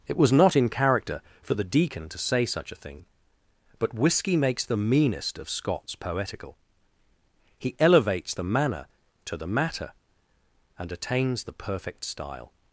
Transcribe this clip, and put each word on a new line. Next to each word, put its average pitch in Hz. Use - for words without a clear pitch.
It 143
was 147
not 165
in 123
character 123
for -
the 104
Deacon 92
to -
say 123
such -
a -
thing, 71
but -
whisky 160
makes 135
the 113
meanest 113
of -
Scots -
poetical. 87
He -
elevates 127
the -
manner 104
to -
the 78
matter, 127
and 90
attains 127
the -
perfect -
style. 69